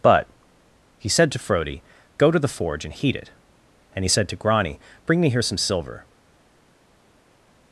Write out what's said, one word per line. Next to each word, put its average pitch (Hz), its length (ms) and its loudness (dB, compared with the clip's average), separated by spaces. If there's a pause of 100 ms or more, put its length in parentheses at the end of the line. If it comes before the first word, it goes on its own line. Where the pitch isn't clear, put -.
But 101 260 6 (680)
he - 120 -8
said 165 220 2
to - 80 -8
Frodi, 78 420 -4 (360)
"Go 147 140 6
to 170 80 0
the 139 80 0
forge 80 380 -6
and 80 80 -10
heat - 220 -2
it." - 160 -16 (640)
And 95 120 -6
he 90 40 0
said 104 200 0
to - 60 -10
Grani, 104 440 0 (260)
"Bring 165 160 2
me 165 80 4
here 120 120 0
some 110 160 -4
silver." 78 480 -6 (1700)